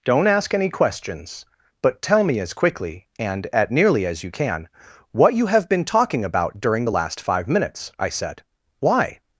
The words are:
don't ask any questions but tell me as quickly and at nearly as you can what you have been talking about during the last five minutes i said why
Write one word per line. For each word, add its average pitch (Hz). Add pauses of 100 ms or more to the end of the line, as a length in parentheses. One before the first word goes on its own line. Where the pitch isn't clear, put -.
don't 131
ask 202
any 190
questions - (380)
but -
tell 214
me 139
as 90
quickly 92 (120)
and 98
at 104
nearly 139
as 85
you 92
can 87 (440)
what 185
you 233
have 196
been 180
talking 175
about 87
during 117
the 113
last 82
five 90
minutes -
i 92
said - (380)
why 208 (200)